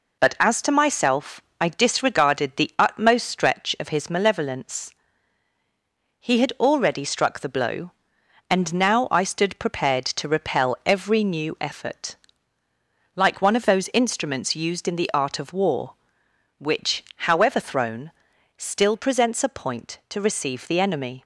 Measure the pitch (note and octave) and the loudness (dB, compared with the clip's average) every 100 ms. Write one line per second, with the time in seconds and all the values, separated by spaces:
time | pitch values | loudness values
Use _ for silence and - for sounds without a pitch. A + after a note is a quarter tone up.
0 | _ _ C3+ - F#3+ A#3 - C#4+ D4 - | _ _ 0 4 0 2 0 2 2 2
1 | C#3+ C3+ - - _ _ E3+ - - - | 0 0 -4 -20 _ _ -4 2 0 2
2 | B3+ - C#3+ C#3+ C#3+ - D#3 - G3+ - | 0 4 4 4 -2 -2 -2 2 0 4
3 | A3 A#3+ - - C#3+ - - - D3 D3+ | 2 2 -2 0 0 0 -6 -6 -4 -4
4 | - E3+ G#3+ F#3+ C#3+ C3 - - - _ | -2 0 2 2 -4 -6 -10 -12 -12 _
5 | _ _ _ _ _ _ _ _ _ _ | _ _ _ _ _ _ _ _ _ _
6 | _ _ - A#3+ B3+ - C4 D4 F#3 C#3+ | _ _ 0 2 2 2 2 4 2 0
7 | C#3 - D3+ - C#3 C3 A#2 G#2+ F3 _ | -6 0 -2 -2 -6 -2 -2 -4 -10 _
8 | _ _ _ _ _ F#3 F3 F3 F#3+ A3+ | _ _ _ _ _ 0 0 2 2 2
9 | - - F#3+ - G3 - A3 - C#3+ C3 | 2 0 0 -2 -2 -2 -8 -2 0 0
10 | - - D3 D#3 - D3 C3 - - F#3+ | -2 -6 -2 -2 0 0 2 0 0 0
11 | G3 A3 G3+ D#3+ D#3 - C#3+ - - - | 2 0 2 -2 -4 -6 -8 -8 -10 -10
12 | - - _ _ _ _ _ _ _ _ | -14 -14 _ _ _ _ _ _ _ _
13 | _ - F#3+ - F#3+ A#3 - F#3+ F3+ A3+ | _ 0 0 2 2 4 4 2 2 0
14 | B3 - D#3 C3 - D#3 E3 E3+ - F3 | 0 -2 -4 -4 -4 -4 -4 -2 -4 -2
15 | F3 D3 C#3 - C#3 F#3 F#3+ B2+ B2+ _ | -2 0 -2 -4 -8 0 0 0 -6 _
16 | _ _ _ _ _ _ C#3+ - - - | _ _ _ _ _ _ -4 -2 -2 -6
17 | - - - E3 A#3 A#3+ - C#3 A#2 A2+ | -8 -8 0 4 4 2 -2 -2 -2 -4
18 | D#3 _ _ _ _ _ - - G3+ A3 | -12 _ _ _ _ _ -10 0 2 2
19 | C4+ B3 A#3 A#3+ C4 - - A#2+ - - | -2 2 0 0 -4 -4 -6 -6 -10 -18
20 | _ G#3 G3+ - C#3 B2+ - E3+ G3 D#3 | _ -2 -2 -2 -6 -6 -4 0 0 -2
21 | B2 C3 | -6 -10